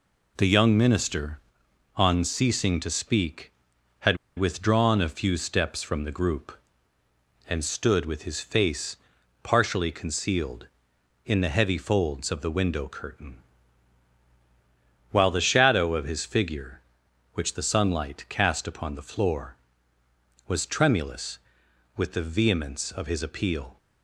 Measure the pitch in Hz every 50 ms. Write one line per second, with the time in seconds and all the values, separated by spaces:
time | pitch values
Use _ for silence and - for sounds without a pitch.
0 | _ _ _ _ _ _ _ - 101 92 98 104 110 117 107 104 117 123 113 -
1 | - - - 78 73 76 76 - _ _ _ _ _ _ _ _ _ _ _ -
2 | 98 92 87 87 85 - - - 131 123 113 - - 98 87 80 - 87 - -
3 | - _ 123 107 90 80 - - - - _ _ _ _ _ _ _ _ _ _
4 | - 107 92 - _ _ _ 92 95 87 - - - 110 107 113 117 113 110 101
5 | 87 80 - - - 95 90 85 - - - 95 82 78 - - - - 87 73
6 | 73 73 69 - 90 87 80 71 - - - _ _ _ _ _ _ _ _ _
7 | _ _ _ _ _ _ _ _ _ - 87 80 76 - - - - 120 104 87
8 | 78 80 78 76 - 87 80 - - _ - 113 101 85 71 - - - - _
9 | _ _ _ _ _ _ _ _ _ - 117 117 113 - - 98 85 82 78 -
10 | - 82 78 - - 104 98 87 76 65 62 - - - _ _ _ _ _ _
11 | _ _ _ _ _ - 110 98 92 82 73 113 110 95 92 85 - - 107 101
12 | 87 76 71 69 - - 90 73 76 82 78 92 95 90 80 78 69 69 - -
13 | - 69 - _ - 69 64 - _ _ _ _ _ _ _ _ _ _ _ _
14 | _ _ _ _ _ _ _ _ _ _ _ _ _ _ _ _ _ _ _ _
15 | _ _ - 101 95 95 87 90 - - - 127 131 135 120 98 85 85 82 80
16 | 71 73 82 78 - - - 117 101 82 78 71 67 67 67 - _ _ _ _
17 | _ _ _ _ _ _ _ - 85 - - - - - - 107 104 95 87 80
18 | 76 71 71 - - _ - - 101 90 80 - - - - - 85 78 73 69
19 | - - - - 104 90 78 69 65 64 - _ _ _ _ _ _ _ _ _
20 | _ _ _ _ _ _ _ _ _ - 92 85 - - - - 156 151 117 85
21 | 73 67 65 - - - - - _ _ _ _ _ _ _ _ _ _ _ -
22 | 90 - - 90 82 82 80 101 113 113 95 82 76 69 69 - - - - -
23 | 80 76 85 78 80 78 - - 110 95 82 73 67 67 - _ _ _ _ _